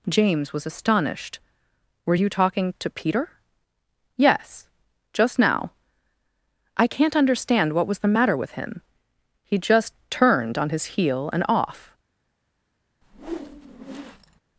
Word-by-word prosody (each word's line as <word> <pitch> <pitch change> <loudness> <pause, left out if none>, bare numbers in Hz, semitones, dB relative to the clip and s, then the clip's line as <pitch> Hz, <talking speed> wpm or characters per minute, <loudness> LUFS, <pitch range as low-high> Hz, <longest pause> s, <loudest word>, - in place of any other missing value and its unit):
James 170 -7 +1
was 150 0 -7
astonished. 210 +7 -2 0.7
"Were 175 - +3
you 195 +3 +2
talking 185 -1 0
to - - -4
Peter?" 230 - -3 0.8
"Yes. - - +2 0.4
Just 230 +4 +1
now. 245 - +2 1.1
I 230 - +5
can't 305 +4 +1
understand 245 - +2
what 170 +2 +1
was 205 -2 -4
the 205 +1 +2
matter 240 +3 +3
with - - -6
him. - - -10 0.6
He 205 - -1
just 220 +4 +2 0.2
turned 130 - +3
on 150 - -1
his 155 0 -5
heel 145 -5 -1
and 170 +1 -1
off." - - -2
200 Hz, 115 wpm, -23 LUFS, 160-230 Hz, 1.1 s, I